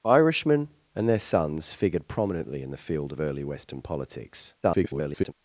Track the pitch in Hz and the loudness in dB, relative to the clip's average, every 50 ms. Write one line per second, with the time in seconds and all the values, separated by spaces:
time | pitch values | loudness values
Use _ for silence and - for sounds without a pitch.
0 | - 113 123 147 160 160 156 - - 156 147 147 147 147 _ _ _ _ _ - | 6 6 6 8 8 6 4 2 2 4 4 4 2 -4 _ _ _ _ _ 0
1 | 110 117 113 104 - - - 92 80 76 76 78 78 - - - 107 95 80 85 | 2 2 2 2 2 2 2 2 2 0 -2 -4 -6 -8 -4 -2 -2 0 0 -2
2 | - - - - 107 98 92 82 - - 71 69 67 67 67 - - - 85 76 | -4 -4 -4 -2 -2 -2 -2 -4 -4 -6 -6 -8 -8 -8 -10 -12 -6 -4 -4 -4
3 | 71 69 65 65 78 73 69 71 71 71 71 69 - - - 67 - - 85 71 | -4 -6 -4 -4 -4 -4 -4 -4 -6 -6 -8 -10 -10 -12 -12 -12 -8 -6 -6 -6
4 | 67 - - 64 55 - - - - - - _ - 101 85 101 87 - 67 69 | -6 -8 -10 -14 -14 -10 -10 -10 -10 -12 -14 _ 0 2 2 2 2 0 -2 -4
5 | 76 71 73 - 95 - - _ | -4 -4 -2 -4 -4 -4 -4 _